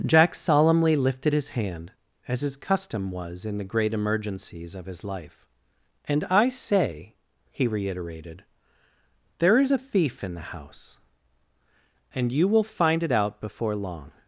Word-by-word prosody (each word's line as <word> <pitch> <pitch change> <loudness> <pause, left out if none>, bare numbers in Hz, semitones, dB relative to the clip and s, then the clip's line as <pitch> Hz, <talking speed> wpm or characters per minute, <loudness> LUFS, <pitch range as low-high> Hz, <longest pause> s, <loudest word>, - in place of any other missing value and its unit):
Jack 160 +1 +7
solemnly 160 0 +4
lifted 130 +1 +1
his 145 -1 0
hand, 90 -6 -5 0.4
as 125 0 -2
his 145 -1 -2
custom 140 - -2
was 90 +1 -8
in 105 -1 -4
the 100 - -4
great 110 +2 0
emergencies 105 -5 -4
of 95 -2 -11
his 90 -2 -10
life. 95 -6 -9 0.6
"And 145 +1 0
I 205 +7 +5
say," 160 - 0 0.4
he 130 - 0
reiterated, 90 -5 -6 0.9
"there 190 +9 +6
is 275 0 +4
a 275 - +5
thief 200 - -1
in 90 -3 -5
the 85 0 -10
house. 75 -4 -11 1.2
And 125 -2 0
you 155 +8 +3
will 220 +2 +5
find 165 -6 +1
it 165 - -1
out 105 -2 +1
before 110 0 -4
long. 90 -8 -8
110 Hz, 150 wpm, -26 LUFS, -, 1.2 s, Jack